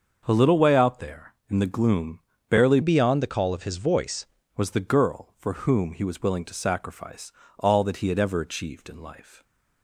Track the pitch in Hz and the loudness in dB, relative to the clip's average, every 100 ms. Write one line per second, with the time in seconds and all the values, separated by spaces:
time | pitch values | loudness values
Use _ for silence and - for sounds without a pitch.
0 | _ _ - 110 135 170 151 139 123 - | _ _ 0 4 6 6 4 6 4 0
1 | 76 73 - _ _ 98 98 104 117 95 | -16 -16 -20 _ _ -2 -2 0 2 2
2 | 80 87 _ _ _ 110 131 135 160 160 | -2 -12 _ _ _ 2 4 4 4 2
3 | 120 139 127 - 92 90 104 90 127 180 | 2 0 -2 -4 -4 -4 -8 -6 -2 -2
4 | - - - _ _ - 101 107 92 139 | -4 -12 -14 _ _ -6 -4 -4 0 2
5 | 107 - - _ 104 92 - 123 87 78 | 2 -2 -18 _ -8 -4 0 0 -2 -4
6 | 95 87 101 90 85 - - 90 - - | -6 -2 -2 -2 -6 -6 -4 -4 -8 -16
7 | - - - _ _ - 101 104 101 92 | -18 -16 -20 _ _ -4 2 2 2 -2
8 | 98 90 101 90 78 - 82 65 - 78 | -2 0 0 -2 -6 -10 -10 -12 -18 -18
9 | 80 76 - - _ _ _ _ | -18 -20 -20 -20 _ _ _ _